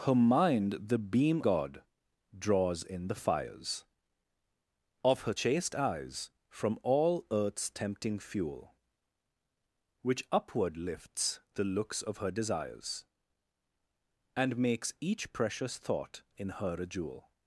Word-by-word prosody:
Her 135 Hz, -, +6 dB
mind 115 Hz, -, +5 dB
the 120 Hz, -, +5 dB
beam 130 Hz, +10 st, +3 dB
God 70 Hz, -, +2 dB, 0.6 s
draws 95 Hz, -4 st, +3 dB
in 90 Hz, 0 st, -7 dB
the -, -, -4 dB
fires -, -, -1 dB, 1.2 s
Of 130 Hz, 0 st, +5 dB
her 110 Hz, -, 0 dB
chaste 170 Hz, -, +2 dB
eyes, 65 Hz, -, -2 dB, 0.2 s
from 110 Hz, +1 st, -1 dB
all 155 Hz, +7 st, +4 dB
earth's 105 Hz, -1 st, +1 dB
tempting 105 Hz, 0 st, -3 dB
fuel; -, -, -6 dB, 1.3 s
Which 130 Hz, +1 st, 0 dB
upward 85 Hz, -2 st, +1 dB
lifts 85 Hz, +2 st, -1 dB, 0.2 s
the -, -, +1 dB
looks 100 Hz, +2 st, -1 dB
of 105 Hz, -1 st, -6 dB
her 100 Hz, -3 st, -1 dB
desires, 110 Hz, +3 st, -3 dB, 1.3 s
And 130 Hz, -1 st, +2 dB
makes 120 Hz, -2 st, +2 dB
each 210 Hz, +9 st, -2 dB
precious 110 Hz, -4 st, -2 dB
thought -, -, -4 dB, 0.2 s
in 100 Hz, -1 st, -5 dB
her 95 Hz, -3 st, -4 dB
a 90 Hz, -, -3 dB
jewel. 90 Hz, -6 st, -8 dB
105 Hz, 120 wpm, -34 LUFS, 95-125 Hz, 1.3 s, Her